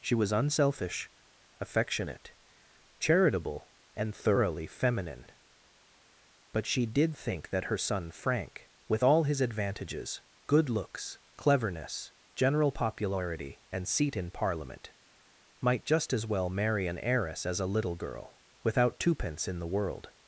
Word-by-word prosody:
She 120 - +1
was 105 -2 +2
unselfish, 140 - +1 0.5
affectionate, - - -2 0.7
charitable, - - +3 0.3
and 105 0 -3
thoroughly 100 -5 +2
feminine. 90 - -2 1.2
But - - -1
she 125 -2 +2
did 150 +8 +2
think - - -6
that - - 0
her - - 0
son 95 -5 0
Frank, 80 - -3 0.2
with 110 +3 +2
all 150 +5 +7
his 145 -1 +1
advantages, 105 -5 -3 0.3
good 150 0 +5
looks, 110 -6 -4 0.2
cleverness, 110 - 0 0.2
general 145 +2 +4
popularity, 95 - -3
and 95 -1 -4
seat 145 -3 +3
in 90 -3 -4
Parliament, 80 -9 -4 0.7
might 125 -2 +2
just 155 -1 +2
as 115 -3 +1
well 95 -5 0
marry 100 0 +1
an 85 0 -3
heiress 120 -9 0
as 90 +1 -1
a 95 - 0
little 95 -3 -1
girl - - -9 0.3
without 120 +2 +3
twopence 90 - 0
in 90 -2 -4
the 85 - -5
world. 100 +2 -3
105 Hz, 135 wpm, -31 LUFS, 90-130 Hz, 1.2 s, all